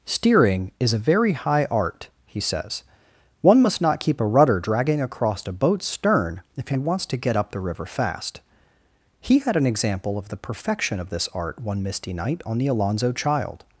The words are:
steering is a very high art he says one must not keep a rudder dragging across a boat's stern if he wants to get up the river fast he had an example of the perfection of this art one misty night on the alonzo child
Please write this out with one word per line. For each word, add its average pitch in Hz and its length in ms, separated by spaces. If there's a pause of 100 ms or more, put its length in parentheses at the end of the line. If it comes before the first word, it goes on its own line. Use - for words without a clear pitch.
steering 101 720
is 117 140
a 117 40
very 180 360
high 147 320
art 104 440 (160)
he - 140
says - 440 (580)
one 220 200
must 220 200
not 156 180
keep 151 200
a 113 60
rudder 113 340
dragging 127 420
across 113 460
a 95 40
boat's 156 340
stern 101 560 (160)
if 131 120
he 139 80
wants 165 300
to 131 100
get 123 200
up 104 140
the 101 80
river 92 260
fast - 560 (760)
he 269 200
had 254 160
an 143 120
example 104 500
of 101 120
the 104 80
perfection - 640
of 90 100
this 85 240
art 85 260
one 101 240
misty 95 300
night 107 320
on 113 120
the 131 100
alonzo 107 440
child 123 540 (160)